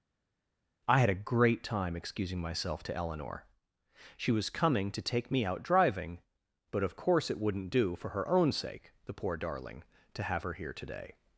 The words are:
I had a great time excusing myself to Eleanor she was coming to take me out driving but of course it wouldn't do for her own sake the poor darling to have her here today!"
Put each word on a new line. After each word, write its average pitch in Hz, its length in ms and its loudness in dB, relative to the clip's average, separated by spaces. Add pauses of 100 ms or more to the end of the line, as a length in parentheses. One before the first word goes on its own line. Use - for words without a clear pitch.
(840)
I 127 140 6
had 120 80 8
a 98 180 0
great 117 380 4
time 92 320 -2
excusing 90 460 -4
myself 82 420 -4
to - 120 -6
Eleanor 76 500 -6 (720)
she - 140 0
was 107 180 2
coming 104 420 2
to - 80 -6
take - 320 -2
me 127 140 2
out 92 180 -2
driving 95 560 2 (520)
but 98 120 0
of - 140 -2
course 170 320 2
it - 80 -2
wouldn't 98 320 -2
do 98 260 2
for - 140 -8
her - 180 -2
own 175 240 4
sake - 400 -8 (140)
the 98 80 -8
poor 87 240 -2
darling 67 480 -6 (260)
to 101 120 -6
have 87 200 -2
her 87 80 -4
here 76 220 -8
today!" - 420 -12 (220)